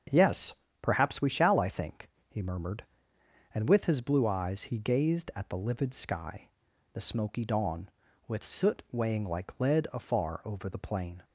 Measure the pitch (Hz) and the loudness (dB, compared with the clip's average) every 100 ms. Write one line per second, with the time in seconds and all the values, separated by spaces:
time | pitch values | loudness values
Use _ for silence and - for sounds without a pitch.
0 | - 139 185 - - - _ _ - - | 4 6 6 4 -2 -4 _ _ 0 2
1 | 139 - 139 - 170 196 92 - 78 - | 2 2 -2 4 4 4 2 -2 -6 -8
2 | - _ _ - 92 90 85 104 - _ | -20 _ _ -6 -4 -2 -4 -6 -10 _
3 | _ _ _ _ _ 107 113 202 - 139 | _ _ _ _ _ -2 4 4 4 0
4 | 123 143 113 95 90 98 - 117 107 123 | 2 2 4 2 0 -4 -4 -4 2 2
5 | 156 170 - - - 92 107 120 131 - | 2 0 -4 -10 -6 -4 -4 -2 -2 -2
6 | - 85 80 87 - _ _ _ _ - | -4 -6 -6 -12 -18 _ _ _ _ -4
7 | - 113 107 - 113 107 98 85 95 _ | -2 -2 -2 -4 -2 0 0 -4 -8 _
8 | _ _ - 110 - - 196 - - 120 | _ _ -8 -6 -6 0 0 0 -6 -2
9 | 113 107 98 85 95 - 131 156 151 120 | 0 0 -2 -4 -6 -2 2 2 0 -8
10 | - 110 - - 107 98 95 - - 98 | -2 -2 0 -6 -8 -6 -6 -8 -4 -4
11 | 87 87 - | -4 -10 -18